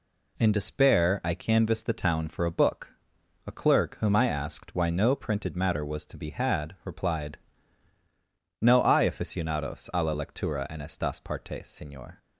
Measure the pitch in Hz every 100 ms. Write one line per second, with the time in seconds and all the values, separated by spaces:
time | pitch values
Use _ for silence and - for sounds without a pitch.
0 | _ _ _ _ 110 104 - - 135 101
1 | 85 98 - 87 - 113 110 113 - -
2 | 90 80 80 - 85 - - - - _
3 | _ _ _ _ - - 147 131 82 -
4 | 107 104 123 73 73 - - 90 85 85
5 | 113 139 - 101 90 82 92 80 73 76
6 | - 76 76 71 131 87 76 90 - -
7 | 92 80 76 73 _ _ _ _ _ _
8 | _ _ _ _ _ _ 117 127 - 151
9 | 104 - - 90 80 78 69 - - 90
10 | 82 76 73 - 87 71 69 78 73 -
11 | 73 - - 76 - 73 - - 73 69
12 | 55 87 _